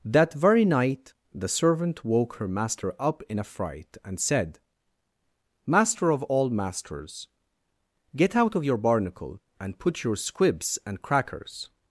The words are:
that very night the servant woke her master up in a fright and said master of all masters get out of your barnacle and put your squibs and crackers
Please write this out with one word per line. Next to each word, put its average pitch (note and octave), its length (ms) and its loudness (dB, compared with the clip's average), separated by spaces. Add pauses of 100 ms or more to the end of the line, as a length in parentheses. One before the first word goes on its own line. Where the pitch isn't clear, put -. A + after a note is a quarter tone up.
that D3 280 4
very G#3 320 6
night C3+ 480 2 (200)
the F#2 140 -6
servant E3 580 0
woke A#2 300 2
her G#2 120 -6
master G2 520 -4
up D3+ 300 -2
in G#2+ 100 -2
a G#2 40 -4
fright - 600 -10
and F#2+ 140 -8
said F#2 400 -2 (1040)
master F3+ 460 2
of C#3 120 0
all C3+ 260 0
masters F#2+ 760 -6 (880)
get F3+ 200 2
out A#3 200 2
of E3+ 80 0
your C3+ 140 2
barnacle G#2 640 0 (180)
and F#2+ 200 -10
put - 240 -2
your A2+ 120 0
squibs - 680 -2
and G2 160 -8
crackers - 720 -4 (180)